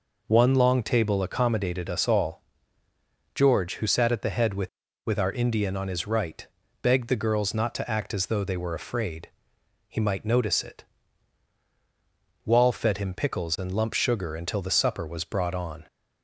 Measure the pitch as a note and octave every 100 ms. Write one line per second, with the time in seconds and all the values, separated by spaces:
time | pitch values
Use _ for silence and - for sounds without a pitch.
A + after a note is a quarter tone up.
0 | _ _ - A2 B2+ C3 B2+ C3 - B2
1 | G#2+ G2+ F#2 - B2 A2 F#2 F2+ F2 F2+
2 | - G#2+ E2 - _ _ _ _ _ _
3 | _ _ _ - C#3 A#2 F2 - G#2+ -
4 | A#2 A#2 A2 F#2 A2+ G2 F#2 _ _ _
5 | - G#2+ F#2+ B2 A#2+ A2 G2 F#2+ F#2+ F2+
6 | G2+ A2 F2 - - _ _ _ B2 C3
7 | A#2+ A#2 A2 G#2+ G2+ A2 A#2 - A#2+ A2
8 | - G2+ - G#2+ F#2+ F#2 F2 E2 - A#2+
9 | G2+ D#2+ - _ _ _ _ _ _ -
10 | G#2 G2 G#2+ A#2+ A2 - - - - _
11 | _ _ _ _ _ _ _ _ _ _
12 | _ _ _ _ A2 A#2 B2 - A2+ G2
13 | F#2+ F#2 C#3 G2+ E2+ - F#2 G2 A2+ -
14 | - A2+ E2+ D#2+ E2+ G#2 F#2 - B2+ -
15 | D#2+ E2 - G2+ F2+ F#2 E2+ D#2 D#2+ _
16 | _ _